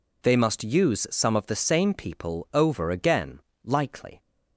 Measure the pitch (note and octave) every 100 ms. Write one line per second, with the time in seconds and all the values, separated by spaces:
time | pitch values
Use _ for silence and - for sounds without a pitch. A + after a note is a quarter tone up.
0 | _ _ B2 B2 A2+ - A2 D3+ F#3 G2+
1 | - - A#2 A2 - A2 - E3 G3+ F#3+
2 | G2 - E2+ E2+ - C#3+ D#3 C#3+ E2 F2+
3 | E3 C#3+ C#2 C2 _ _ A2+ C#3+ C#3+ -
4 | F2+ - _ _ _